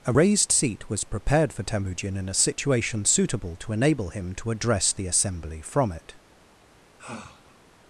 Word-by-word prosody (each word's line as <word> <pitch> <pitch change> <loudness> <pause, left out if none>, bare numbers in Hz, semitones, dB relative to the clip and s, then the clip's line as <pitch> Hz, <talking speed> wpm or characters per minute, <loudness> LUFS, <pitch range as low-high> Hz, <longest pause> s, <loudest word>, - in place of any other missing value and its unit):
A 125 - -2
raised 180 +10 +5
seat 125 - +1
was 110 -3 -2
prepared 140 +8 0
for 115 - -9
Temujin 100 -1 -6
in 95 0 -7
a - - -9
situation 115 +1 +1
suitable 100 - +2
to 110 - -11
enable 110 - 0
him 95 +1 -10
to 115 +3 -6
address 110 -1 +1
the 100 -3 -8
assembly 80 -2 0
from 130 - -1
it. 80 - -17
105 Hz, 150 wpm, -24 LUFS, 95-125 Hz, -, raised